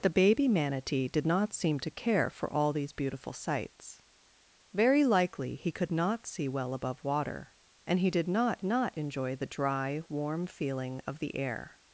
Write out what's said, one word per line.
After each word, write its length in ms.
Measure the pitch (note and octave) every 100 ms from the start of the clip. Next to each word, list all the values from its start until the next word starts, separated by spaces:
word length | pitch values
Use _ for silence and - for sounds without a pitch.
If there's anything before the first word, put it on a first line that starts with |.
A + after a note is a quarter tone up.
The 80 | F#3+
baby 380 | F#3 F#3+ A3+ C#4
manatee 600 | F#3+ C#3+ C3+ - C3+ B2+
did 200 | D3+ D3+
not 260 | F3+ G#3
seem 260 | - E3 D3
to 100 | D#3
care 400 | - A#3 G3+ B2+
for 200 | - -
all 220 | D3+ D3
these 180 | D3 C#3+
beautiful 420 | - C3+ C3 -
sights. 680 | B2+ - C#3 - - - - _ _ _ _ _ _ _
Very 320 | F#3 A#3 C#4+
likely 480 | C#4 F#3+ F3+ - B2+
he 180 | A#2+ F3
could 200 | - F3+
not 340 | E3 F3+ A3+
see 220 | - - C#3
well 260 | C3+ B2+
above 300 | C3 C3 B2+
water, 500 | C#3 C#3+ C#3+ C3+ C#3+ _ _ _
and 140 | - F3+
he 100 | F#3
did 180 | E3+ E3
not 360 | G3 A#3+ -
not 340 | F#3+ A#3+ A#3 -
enjoy 400 | D3 C#3 C3 C3
the 100 | C3+
dry, 560 | - C#3 C3+ C3+ D3 E3
warm 380 | D3 D3 D#3+ F3
feeling 540 | - C#3 C3+ B2+ C3 -
of 140 | C#3
the 160 | D3 -
air. 420 | C3+ A#2 - - _